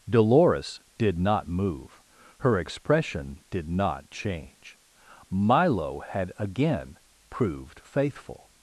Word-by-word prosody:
Dolores 120 +9 +5 0.2
did 100 -7 +1
not 100 -1 +1
move. 85 -6 -4 0.4
Her - - +3
expression 145 - -1
did 85 -4 -6
not 95 +3 -2
change. 100 - -9 0.5
Milo 100 +3 +3
had 95 -2 -6
again 100 - -2 0.3
proved 65 -1 -4
faithful. 140 - -4
100 Hz, 95 wpm, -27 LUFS, 85-115 Hz, 0.5 s, Dolores